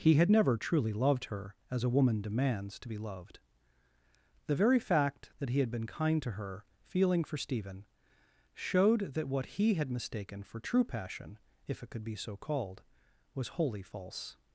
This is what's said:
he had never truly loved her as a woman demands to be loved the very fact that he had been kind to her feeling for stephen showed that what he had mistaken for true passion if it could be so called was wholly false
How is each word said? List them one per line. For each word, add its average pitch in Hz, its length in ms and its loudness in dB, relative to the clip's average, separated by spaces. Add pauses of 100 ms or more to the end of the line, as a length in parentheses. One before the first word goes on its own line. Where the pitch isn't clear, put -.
he 156 140 8
had 170 180 6
never 170 280 6
truly 113 360 0
loved 127 300 2
her 98 320 -8 (160)
as 127 100 -2
a 120 80 2
woman 120 320 4
demands 104 560 -2
to - 100 -14
be 110 100 -6
loved 98 420 -10 (1040)
the 151 80 -2
very 226 240 4
fact 147 640 0
that 127 100 -4
he 127 80 0
had 123 140 0
been 113 160 -4
kind 156 360 0
to 120 100 -4
her 98 340 -8 (180)
feeling 180 400 2
for 147 140 -6
stephen 98 480 -6 (680)
showed 196 600 2
that 151 120 -2
what 131 200 -2 (100)
he 214 200 4
had 147 140 -2
mistaken 104 540 -6
for - 160 -10
true 247 240 2
passion - 540 -6 (280)
if - 160 -4
it 117 60 -12
could 110 160 -8
be 107 100 -6
so 104 220 -8
called 104 460 -4 (520)
was 131 220 -4
wholly 113 260 -2
false - 540 -12 (180)